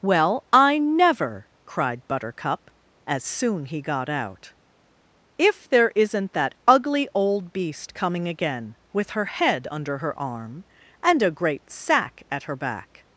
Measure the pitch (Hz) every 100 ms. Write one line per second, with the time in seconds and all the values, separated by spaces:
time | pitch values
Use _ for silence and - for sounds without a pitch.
0 | 196 175 160 - _ 254 277 302 294 320
1 | 349 285 131 101 - _ - - 135 123
2 | - 135 113 - 143 151 _ _ _ _
3 | - 139 - - 240 190 135 160 143 139
4 | 127 147 107 98 - _ _ _ _ _
5 | _ _ _ - 381 - - 240 233 -
6 | 214 208 196 170 139 - - 262 277 285
7 | 277 202 196 202 180 196 170 147 - -
8 | 180 175 175 165 160 123 110 113 _ 202
9 | 202 220 196 - 330 147 123 151 143 139
10 | 156 - 139 117 113 139 - _ _ _
11 | 339 330 196 151 170 143 _ - - 294
12 | 123 - - 139 - 135 135 104 - _
13 | _